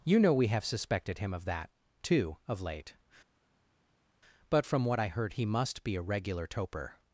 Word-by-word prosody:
You 185 +7 +6
know 195 -8 +8
we 130 -3 +5
have 110 -3 0
suspected - - -2
him 100 -2 -3
of 90 -1 -7
that 85 -3 -4 0.3
too, 80 0 +2
of 120 -5 -3
late; 80 -5 -8 1.6
but 150 -1 +5
from 140 -4 +2
what 120 -1 +2
I 110 - +2
heard 110 +2 -3
he 120 - -1
must 115 +5 0
be 110 -5 -3
a 90 - -3
regular 95 -3 -3
toper. - - -7
105 Hz, 185 wpm, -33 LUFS, 90-125 Hz, 1.6 s, know